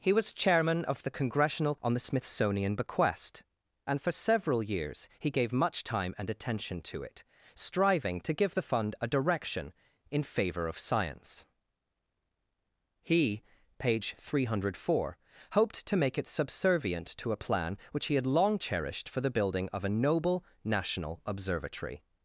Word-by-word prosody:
He 190 - +4
was 215 +1 +3
Chairman 165 -3 +4
of 140 -1 -3
the 135 - -3
Congressional 145 +3 +1
On 120 -1 +1
the 120 - 0
Smithsonian 105 -6 +2
bequest, - - 0 0.4
and 140 0 0
for 175 - 0
several 200 - +3
years 95 -9 -2
he 150 - 0
gave 125 -3 0
much 130 - +1
time 95 -6 -2
and 105 - -6
attention 110 -5 -3
to - - -6
it, - - -13 0.3
striving 180 - +2
to 160 - 0
give 200 +2 +1
the 185 - -2
fund 110 -4 0
a 120 - -1
direction 135 +3 0 0.4
in 145 0 0
favor 85 -8 -1
of 80 - -6
science; - - -1 1.6
he 150 -11 +3 0.4
(page 115 -4 +1
three 135 -4 0
hundred 100 -4 -2
four) - - 0 0.4
hoped 220 +2 +3
to 205 - +3
make 135 -8 +2
it - - -2
subservient 145 - +2
to - - -3
a - - -3
plan 100 - -1 0.2
which 145 - -1
he 145 - +1
had 130 -2 +2
long 190 +10 +4
cherished - - -2
for 130 - -3
the 135 -3 -1
building 95 -3 +1
of 100 +1 -6
a 100 +2 0
noble 165 +7 +2 0.2
national 90 -6 -1
observatory. 95 -5 -4
125 Hz, 160 wpm, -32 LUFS, 100-160 Hz, 1.6 s, He